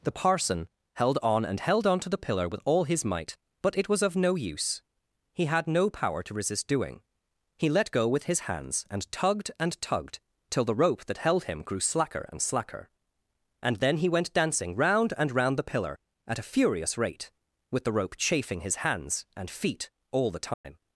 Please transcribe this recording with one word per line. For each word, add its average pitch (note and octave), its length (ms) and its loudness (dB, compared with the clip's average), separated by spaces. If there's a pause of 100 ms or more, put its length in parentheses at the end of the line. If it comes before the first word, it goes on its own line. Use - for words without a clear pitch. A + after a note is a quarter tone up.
The A#2+ 80 0
parson A2+ 560 0 (280)
held C3 260 2
on A2 240 4
and G2 140 -2
held G#3 260 0
on F#3 160 4
to F#3 80 -8
the F#3+ 80 -2
pillar F#2 320 0
with - 160 -6
all E3 200 4
his D#3+ 200 0
might, F2 320 -2 (240)
but G3 160 2
it G3 100 0
was G#3 140 2
of F#3+ 140 0
no F#3 200 4
use. G2 460 -4 (520)
He F3 120 0
had D#3+ 220 0
no E3+ 220 2
power F#2 340 -2
to - 100 -10
resist; G#2 340 -4
doing G2+ 340 0 (560)
he D#3 120 2
let G3 220 2
go A2+ 160 2
with C3+ 160 2
his - 180 0
hands, C#2 480 -4
and G2 220 -6
tugged G3+ 480 0
and E3 220 -2
tugged - 380 -4 (300)
till B2+ 160 2
the A2+ 80 2
rope D3 320 2
that - 140 -4
held E3+ 240 2
him D2+ 180 -6
grew F#2+ 180 -6
slacker - 520 -2
and D#2 100 -8
slacker, - 480 -4 (720)
and A#2+ 160 0
then C3+ 200 2
he F3 120 2
went E3+ 240 0
dancing D3 420 0
round G3 420 2
and D3 140 0
round B2+ 260 2
the D3 60 -2
pillar F2 320 -2 (320)
at A2+ 120 -2
a - 40 -8
furious A#2+ 540 2
rate, G#2+ 320 -2 (400)
with B2+ 140 0
the A#2 80 0
rope G#2 260 0
chafing B2+ 440 0
his F#2 160 -2
hands F2+ 480 -2 (120)
and F#2 140 -8
feet - 400 -4 (200)
all B2+ 200 2
the E2+ 80 -8
time. - 380 -8 (180)